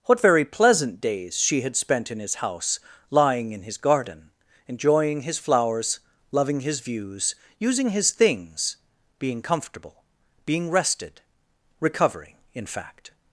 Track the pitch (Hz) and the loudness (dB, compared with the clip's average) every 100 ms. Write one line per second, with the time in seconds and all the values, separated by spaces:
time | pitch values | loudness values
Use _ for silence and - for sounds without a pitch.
0 | - 247 202 165 143 - 233 190 131 92 | 2 6 6 6 2 4 4 6 0 -4
1 | 117 101 90 - - 143 131 123 - 127 | -4 -4 -6 -4 -2 0 -2 -6 0 -2
2 | 110 113 104 - 107 85 - - - - | -2 -8 -8 -6 -6 -6 -6 -6 -10 -20
3 | _ 147 143 123 113 107 98 - 139 147 | _ 4 4 2 -4 -10 -12 -4 2 2
4 | 104 80 78 _ _ _ - 123 143 151 | 0 -14 -20 _ _ _ -14 -2 2 4
5 | 151 151 135 156 - 127 117 113 110 - | 2 -4 -6 -8 2 2 2 -2 -4 -8
6 | _ _ _ 139 139 143 135 143 123 113 | _ _ _ -2 0 -2 -4 -6 -6 -8
7 | 98 98 - - _ _ 226 254 254 202 | -8 -6 -6 -6 _ _ -2 0 0 0
8 | 196 - 226 110 85 78 - - _ _ | -2 4 4 4 -8 -8 -8 -8 _ _
9 | _ _ 135 117 - 165 - - - _ | _ _ -4 -4 -2 -2 -2 -16 -18 _
10 | _ _ _ _ - 160 170 180 170 - | _ _ _ _ -4 -2 2 2 0 -4
11 | 85 _ _ _ _ _ _ _ 156 - | -8 _ _ _ _ _ _ _ -2 2
12 | 156 85 73 _ _ 123 101 101 87 _ | 0 0 -16 _ _ -14 -10 -10 -12 _
13 | - _ _ | -20 _ _